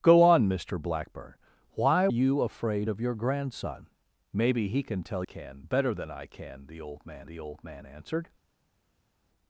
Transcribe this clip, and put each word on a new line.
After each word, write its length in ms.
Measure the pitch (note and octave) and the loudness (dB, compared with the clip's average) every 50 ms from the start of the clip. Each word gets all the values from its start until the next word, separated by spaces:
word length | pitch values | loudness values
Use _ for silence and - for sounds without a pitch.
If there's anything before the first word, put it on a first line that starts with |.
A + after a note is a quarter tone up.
| - | 10
Go 200 | E3 E3+ E3+ E3+ | 10 10 10 10
on, 240 | F3 E3+ D3+ A2 | 8 8 6 6
Mister 320 | F#2+ F#2 F2 - - G2 E2+ | 2 0 -2 -4 -6 -6 -4
Blackburn. 560 | D2+ E2+ E2 D#2 D2+ - _ C#2 - - - _ _ _ _ _ _ _ _ | -2 -2 -2 -2 -4 -6 _ -14 -14 -14 -18 _ _ _ _ _ _ _ _
Why 340 | - A2+ C3 D#3 F3+ F#3+ | 0 2 2 4 4 2
you 360 | G3 A#2+ A#2 C3 C3 C#3 C#3+ | 2 2 2 2 2 2 2
afraid 460 | B2 A2+ - - - A2+ G#2+ G#2 G#2 | 0 -2 -2 -4 -2 -2 0 0 0
of 140 | A2 G2+ G2+ | -2 -2 -2
your 140 | A#2 B2 A#2+ | -2 -4 -2
grandson?" 720 | G#2+ A2+ B2+ C#3 C#3+ C#3+ C3+ - - - D#2+ C#2 - D#2 - _ _ _ _ _ _ _ _ | -2 -2 -2 -2 -2 -4 -6 -6 -6 -8 -8 -8 -8 -14 -20 _ _ _ _ _ _ _ _
"Maybe 380 | - G2+ A2+ B2+ B2+ A#2+ G#2+ F#2+ | -2 0 2 2 2 2 0 0
he 140 | A2 C#3 | -2 -2
can 200 | C3 - G#2+ F#2+ | -2 -2 -4 -6
tell 220 | E2+ - G#2+ F#2 | -4 -4 -6 -6
can 400 | F#2 - - F2 D2 C#2 C2+ C#2 | -6 -6 -10 -14 -14 -14 -14 -16
better 320 | C2+ - B2 C3+ C3 B2+ | -8 -2 -2 0 0 0
than 160 | G#2+ E2+ E2 D#2 | -2 -4 -6 -8
I 160 | D2+ C#2 C#2+ | -8 -12 -12
can," 400 | - - - E2+ C#2+ C2+ C#2 C#2 | -14 -14 -14 -14 -12 -12 -14 -16
the 160 | C#2 D#2+ D#2+ | -14 -14 -12
old 240 | D#2 D2 D2 D2 _ | -10 -12 -12 -12 _
man 240 | D#2+ D2+ C#2 - | -14 -14 -14 -14
the 160 | - E2+ E2 | -14 -12 -10
old 240 | D#2 D2+ D#2 - | -10 -10 -12 -12
man 240 | - F2 D2 C#2 C#2+ | -14 -14 -14 -14 -16
answered. 440 | C#2 C#2 D#2 - - D#3+ E3 E3 - _ _ _ _ _ _ _ _ _ _ _ _ _ _ _ _ _ _ _ _ _ _ _ | -16 -18 -18 -10 -6 -6 -6 -6 -8 _ _ _ _ _ _ _ _ _ _ _ _ _ _ _ _ _ _ _ _ _ _ _